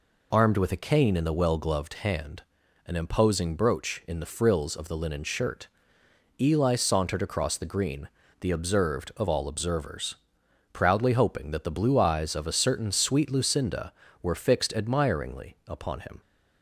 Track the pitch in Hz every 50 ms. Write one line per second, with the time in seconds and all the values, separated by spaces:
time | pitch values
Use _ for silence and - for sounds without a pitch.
0 | _ _ _ _ _ _ - 110 113 110 104 101 92 - 95 - - - 151 151
1 | 139 110 92 85 82 80 78 82 87 82 82 80 78 80 78 73 76 - - -
2 | - 107 92 78 73 73 71 - - _ _ _ _ _ _ _ _ - 85 85
3 | 82 - - - 110 110 101 92 87 82 80 78 107 120 98 76 - - - -
4 | - - 85 82 76 - - - 117 113 101 80 73 73 - - 78 - 82 80
5 | 82 80 73 73 78 - - - 127 117 - _ - _ _ _ _ _ _ _
6 | _ _ _ _ _ _ _ - 127 143 160 151 139 127 123 120 - - - 95
7 | 92 90 - 87 101 - - - 80 - - - - 82 - 101 98 78 69 71
8 | 73 - _ _ _ _ _ _ - 90 87 80 82 90 104 101 90 80 71 69
9 | - - - - 110 90 78 73 73 71 76 80 82 87 85 80 73 - - -
10 | - - - _ _ _ _ _ _ _ _ _ _ _ _ - 92 87 98 107
11 | 117 127 117 123 117 92 - - - 73 76 78 - 87 78 82 98 123 139 123
12 | 98 85 80 78 78 78 - 78 78 80 80 - - 127 131 - 113 101 92 -
13 | - - 131 143 160 - 131 135 123 - - 147 135 - - - - - _ _
14 | - - _ _ - 90 82 - - - 127 123 - - - 110 104 113 127 143
15 | 147 127 87 73 64 64 65 - - - - _ _ - - - - - 73 85
16 | - - - - _ _ _ _ _ _ _ _